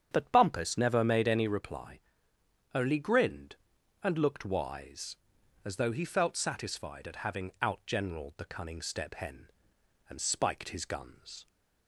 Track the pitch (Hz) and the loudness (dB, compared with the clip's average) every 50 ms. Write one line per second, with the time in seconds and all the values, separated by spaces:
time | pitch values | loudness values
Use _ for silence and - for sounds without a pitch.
0 | _ _ - 156 - _ - 247 240 151 - - 85 - - - 120 120 120 117 | _ _ -2 -2 0 _ 6 6 6 6 4 -2 -4 -2 2 2 2 4 6 4
1 | 113 113 113 113 110 117 113 113 113 107 101 98 - - 82 65 62 - - - | 6 6 4 4 4 4 4 4 2 2 0 -2 -4 -6 -10 -10 -10 -14 -18 -20
2 | _ _ _ _ _ _ _ _ _ _ _ _ _ _ - 139 123 131 151 151 | _ _ _ _ _ _ _ _ _ _ _ _ _ _ -2 0 2 2 2 0
3 | 147 - 226 254 226 - 71 69 69 71 - _ _ _ _ _ _ _ _ _ | 2 2 4 4 4 2 -2 -8 -16 -18 -20 _ _ _ _ _ _ _ _ _
4 | - 196 170 160 151 143 139 - - 101 95 87 71 65 71 69 69 69 71 - | -2 0 2 4 2 2 2 0 -4 0 0 0 0 -2 -6 -8 -10 -14 -12 -10
5 | - - - _ _ _ _ _ _ _ _ _ _ 104 95 - 123 117 113 139 | -10 -10 -10 _ _ _ _ _ _ _ _ _ _ -8 -2 0 0 0 0 -2
6 | - - - 196 175 - - - - 165 143 - - 98 - - - 76 71 69 | -4 0 2 2 2 2 0 -2 -2 -2 -4 -4 -6 -6 -6 -6 -8 -10 -10 -10
7 | - 85 - - - 107 98 101 92 92 - _ 120 113 104 - _ - - 104 | -12 -12 -10 -4 -4 -4 -2 -2 -6 -6 -2 _ 0 0 0 -4 _ -2 0 0
8 | 98 92 82 78 71 71 - - 85 _ - - 90 82 82 80 - - - - | 0 -2 -4 -6 -8 -10 -10 -10 -10 _ -8 -8 -8 -8 -8 -8 -8 -6 -6 -6
9 | 78 78 - - - 76 67 64 78 - _ _ _ _ _ _ _ _ _ _ | -6 -6 -8 -8 -10 -10 -10 -14 -20 -20 _ _ _ _ _ _ _ _ _ _
10 | _ _ - - - - - - - 95 80 - - - - 90 - _ - 71 | _ _ -10 -4 -4 -4 0 2 2 2 2 -2 -8 -8 -6 -8 -6 _ -6 -8
11 | 65 - - - _ - - - - _ _ _ _ _ _ _ _ | -8 -12 -18 -20 _ -16 -16 -16 -18 _ _ _ _ _ _ _ _